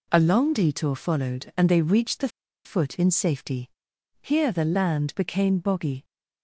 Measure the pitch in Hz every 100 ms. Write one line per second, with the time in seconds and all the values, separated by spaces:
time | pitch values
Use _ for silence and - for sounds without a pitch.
0 | _ 170 165 208 294 294 165 - 151 135
1 | - 156 131 127 - - 175 170 156 214
2 | 240 - 262 _ _ _ - 190 143 -
3 | 180 - 180 139 - 127 123 _ _ _
4 | _ _ - 302 294 170 160 185 185 151
5 | 147 - 180 190 196 190 202 190 151 135
6 | _ _ _ _